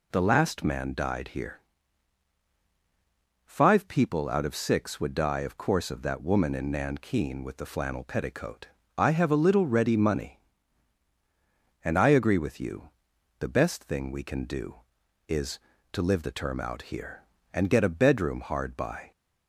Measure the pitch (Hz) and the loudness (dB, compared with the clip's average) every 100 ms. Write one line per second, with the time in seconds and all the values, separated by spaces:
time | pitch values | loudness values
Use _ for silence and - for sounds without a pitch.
0 | _ 95 92 123 160 - 76 67 65 67 | _ 0 4 4 2 0 -2 -2 -4 -4
1 | 67 64 65 67 57 - _ _ _ _ | -4 -4 -6 -8 -10 -12 _ _ _ _
2 | _ _ _ _ _ _ _ _ _ _ | _ _ _ _ _ _ _ _ _ _
3 | _ _ _ _ _ - 156 208 - - | _ _ _ _ _ 4 6 6 2 0
4 | 123 80 71 69 73 - - 92 - - | 2 2 0 -2 -2 -4 0 0 0 -4
5 | 73 71 76 69 71 - - 95 - 65 | -2 0 0 -2 -4 -6 0 0 0 -6
6 | 67 65 71 101 78 67 69 71 69 69 | -4 -4 0 2 2 0 -2 -4 -4 -6
7 | - 127 71 67 65 - 73 - 67 65 | -4 -2 -2 -4 -10 -10 -8 -6 -4 -6
8 | 65 113 69 - 53 - - _ _ - | -6 -6 -6 -8 -12 -12 -20 _ _ 0
9 | 110 160 165 147 170 202 165 117 117 110 | 2 2 2 4 4 4 2 2 4 4
10 | 104 98 55 _ _ _ _ _ _ _ | 4 2 -6 _ _ _ _ _ _ _
11 | _ _ _ _ _ _ _ _ 85 85 | _ _ _ _ _ _ _ _ -2 2
12 | 120 143 110 95 71 - 60 50 - _ | 6 4 4 2 0 -6 -10 -10 -16 _
13 | _ _ _ _ 71 113 170 - - 69 | _ _ _ _ -2 2 2 -2 -8 -6
14 | 67 69 67 67 64 69 50 - _ _ | -6 -8 -6 -6 -6 -6 -8 -14 _ _
15 | _ _ - 78 69 - _ _ _ - | _ _ -4 -4 -4 -10 _ _ _ -4
16 | 87 95 67 - 67 65 62 60 - 58 | 0 0 -2 -6 -6 -6 -6 -10 -10 -10
17 | - - _ _ _ 85 95 117 95 82 | -10 -16 _ _ _ -2 2 4 2 4
18 | 127 123 80 64 - 71 65 62 58 55 | 4 4 0 -4 -6 -6 -6 -6 -8 -8
19 | - _ _ _ | -16 _ _ _